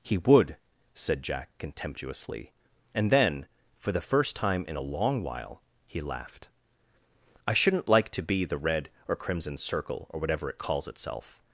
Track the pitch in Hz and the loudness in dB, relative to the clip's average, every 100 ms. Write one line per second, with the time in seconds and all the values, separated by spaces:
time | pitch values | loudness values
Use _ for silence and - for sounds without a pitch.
0 | - 95 120 139 76 - _ _ _ - | 0 0 8 8 8 -4 _ _ _ -6
1 | - 73 67 67 - _ 76 - 78 - | -2 -2 -2 -6 -8 _ -10 -8 -8 -8
2 | 65 65 - 57 - _ _ _ _ - | -10 -8 -8 -10 -12 _ _ _ _ 0
3 | 107 135 104 71 69 _ _ _ - 90 | 4 4 4 0 -12 _ _ _ -2 -2
4 | - 135 143 - 101 92 82 73 69 73 | 2 2 2 -2 0 0 -2 -6 -4 0
5 | 117 135 76 62 52 - _ _ _ 85 | 0 0 -4 -8 -10 -16 _ _ _ -8
6 | 73 64 - - - _ _ _ _ _ | -6 -6 -10 -18 -20 _ _ _ _ _
7 | _ _ _ - - 113 - 185 - 110 | _ _ _ -10 -2 2 2 2 6 6
8 | 107 - 85 95 90 76 78 80 76 _ | 6 -6 0 0 0 0 0 0 -4 _
9 | - - - 87 78 71 - 80 - - | -4 -4 -2 -4 -4 -6 -2 -4 -4 -8
10 | - 80 80 78 73 - - 73 - - | -6 -4 -2 -2 -4 -6 -2 -2 -2 -8
11 | - 57 - - _ | -8 -8 -12 -20 _